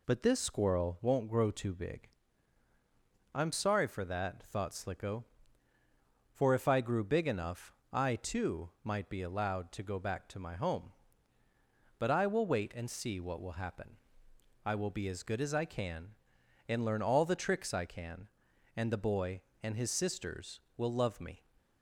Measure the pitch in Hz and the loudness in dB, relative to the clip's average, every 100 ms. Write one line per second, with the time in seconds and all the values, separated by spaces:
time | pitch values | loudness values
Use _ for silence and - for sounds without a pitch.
0 | - 123 240 254 - - 101 90 87 87 | 2 4 4 4 0 2 4 4 2 0
1 | 117 131 110 113 107 - 101 92 87 - | 2 2 2 2 2 0 -6 -4 -6 -8
2 | - _ _ _ _ _ _ _ _ _ | -14 _ _ _ _ _ _ _ _ _
3 | _ _ _ 135 160 - 196 208 135 - | _ _ _ -2 -2 2 2 4 2 -2
4 | 90 90 92 - - 107 90 - - 92 | -2 0 -2 -4 -4 -2 -2 -4 -8 -4
5 | 101 110 117 _ - _ _ _ _ _ | -4 -4 -8 _ -20 _ _ _ _ _
6 | _ _ _ - 135 131 - 131 120 117 | _ _ _ 2 6 6 6 4 4 0
7 | 101 156 156 98 82 90 - _ _ - | 4 2 2 -2 -4 -6 -12 _ _ 0
8 | 135 117 - 233 202 85 85 _ 104 104 | 2 0 -2 -2 0 -2 -8 _ -4 -4
9 | 95 98 90 98 104 95 87 - 101 98 | -2 -4 -2 0 0 -2 -6 -10 -4 -2
10 | 98 92 - 98 90 85 165 120 - - | -2 -4 -6 -10 -8 -2 -2 -2 -6 -20
11 | _ _ _ _ _ _ _ _ _ _ | _ _ _ _ _ _ _ _ _ _
12 | 117 156 202 220 208 120 101 123 120 - | 2 4 4 2 4 2 2 -6 -6 -4
13 | 127 95 87 85 92 85 92 - - - | -4 -4 -4 -6 -6 -6 -6 -8 -16 -18
14 | _ - - - _ _ 107 107 104 101 | _ -20 -20 -20 _ _ -2 0 -2 -2
15 | 98 90 - 113 147 151 160 - 92 80 | -4 -4 -4 -2 0 0 -2 -4 -4 -4
16 | 90 - _ _ _ _ - 117 113 107 | -10 -18 _ _ _ _ -2 0 2 2
17 | 104 135 165 180 - 185 - 95 87 - | 4 6 4 2 2 0 0 -4 -4 -8
18 | 85 82 104 _ _ _ _ - 113 110 | -10 -10 -14 _ _ _ _ -2 0 0
19 | 107 98 90 95 _ _ 110 110 120 - | 2 2 0 -4 _ _ -4 -2 -2 0
20 | 180 - 85 82 - - _ - 120 120 | 0 -2 -6 -8 -12 -16 _ -4 -2 2
21 | 120 - 85 104 _ _ _ _ | 2 0 -12 -12 _ _ _ _